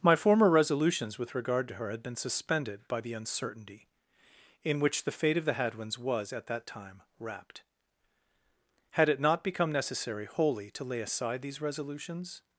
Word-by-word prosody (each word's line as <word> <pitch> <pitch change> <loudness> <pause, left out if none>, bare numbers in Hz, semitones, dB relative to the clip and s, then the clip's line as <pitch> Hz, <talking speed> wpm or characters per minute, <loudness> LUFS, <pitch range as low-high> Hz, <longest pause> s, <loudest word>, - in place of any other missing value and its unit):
My 170 -2 +10
former 210 +4 +7
resolutions 155 - +4
with 120 +1 -6
regard 125 +1 0
to - - -11
her 115 -4 -5
had 115 +1 -7
been 125 +1 -8
suspended 120 -3 -2
by 120 -2 -2
the 120 0 -8
uncertainty 110 -2 -6 0.8
in 150 -2 0
which 145 0 +2
the - - -2
fate 155 0 +2
of 170 - -1
the 150 - +3
Hadwins 115 -2 -3
was, 120 -5 -2
at - - -8
that 115 -1 -5
time, 95 -2 -14 0.2
wrapped. - - -11 1.3
Had 155 -1 +5
it 140 -2 +2
not 155 +3 +4
become 175 -4 0
necessary 115 -6 -2
wholly 125 -11 0
to 140 - -8
lay 125 -3 -4
aside 120 +3 -2
these 140 +1 -8
resolutions? 150 +4 -6
130 Hz, 170 wpm, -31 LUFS, 115-155 Hz, 1.3 s, My